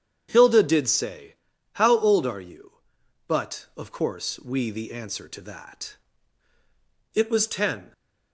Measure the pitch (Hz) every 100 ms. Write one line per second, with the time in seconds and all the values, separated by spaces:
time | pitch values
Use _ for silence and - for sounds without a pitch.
0 | _ _ _ 226 247 220 160 156 123 -
1 | 113 82 71 _ _ _ _ - 226 233
2 | 214 202 127 101 90 82 - _ _ _
3 | _ _ _ 156 110 - - - 107 -
4 | 151 90 - - 127 131 117 104 113 120
5 | 107 - 82 - 92 85 - - - -
6 | _ _ _ _ _ _ _ _ _ _
7 | _ 214 220 226 - - 196 110 87 _
8 | _ _ _